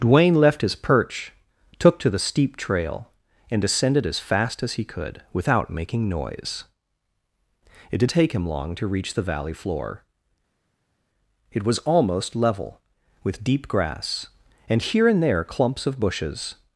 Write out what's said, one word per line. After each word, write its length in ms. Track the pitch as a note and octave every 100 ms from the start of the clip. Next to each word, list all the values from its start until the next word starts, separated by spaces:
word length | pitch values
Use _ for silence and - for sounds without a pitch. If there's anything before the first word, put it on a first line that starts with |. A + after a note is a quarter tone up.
Duane 320 | A#2 C#3 F3
left 280 | D#3+ D3 -
his 140 | G#2
perch, 560 | - - B2+ - - - _ _ _ _ _
took 220 | F3 E3+
to 100 | B2+
the 100 | F#2+
steep 380 | - - C#3 -
trail, 540 | - F#2 D#2+ - A#2 _ _ _ _
and 100 | G#2+
descended 460 | G2 - C3 C#3 F2
as 120 | -
fast 440 | - G2 A#2 -
as 100 | A#2+
he 100 | -
could 380 | A2 - D2+ - _
without 380 | - C#3+ A#2 -
making 400 | D2+ D#2+ A#2 G#2+
noise. 540 | E2 A#1+ - - - - _ _ _ _ _ _ _ _ _ _ - -
It 80 | G2
did 100 | B2
take 240 | E3+ D#3+
him 140 | G2+ E2+
long 280 | D2 D2+
to 120 | F2 G#2
reach 260 | F#2+ -
the 140 | - F2
valley 260 | D2 D2+
floor. 540 | D#2+ G2 D#2 A1 - _ _ _ _ _ _ _ _ _ _ _ _ _ _ _
It 120 | A2+
was 140 | G2+ A2
almost 560 | - E3+ A2 F2+ - A2+
level, 460 | A#2 G2+ B1 - _ _ _ _
with 200 | G2 -
deep 240 | G#2+ C#3 -
grass, 600 | G2+ D#2+ C2 - - - _ _ _ -
and 140 | A2+
here 260 | - A3 A#3
and 140 | G3+
there 220 | D#3+ F2
clumps 420 | E2 - B2 C3+ C#3
of 140 | C3
bushes. 560 | G2+ - D#2+ - - - _